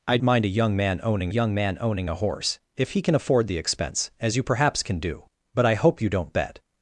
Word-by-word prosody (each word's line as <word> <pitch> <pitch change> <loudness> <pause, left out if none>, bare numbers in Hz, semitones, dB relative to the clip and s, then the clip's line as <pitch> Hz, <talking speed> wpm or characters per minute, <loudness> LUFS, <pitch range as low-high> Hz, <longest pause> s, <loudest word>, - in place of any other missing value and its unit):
"I 120 0 +4
mind 125 -3 +4
a - - +1
young 110 0 +1
man 100 -2 0
owning 105 -6 -1
young 115 +1 0
man 100 -3 -1
owning 100 -6 -2
a 85 - -3
horse, - - -2 0.2
if 130 - -1
he 200 - 0
can 175 -2 +2
afford 130 -5 +3
the 90 -3 -3
expense, 80 - -1
as 115 +1 0
you 130 - +2
perhaps 145 +2 +2
can 95 - -4
do; - - -6 0.3
but 125 - +4
I 110 - +5
hope 165 +9 +3
you 110 - +1
don't 95 -5 -3
bet." - - -3
110 Hz, 245 wpm, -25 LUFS, 100-125 Hz, 0.3 s, I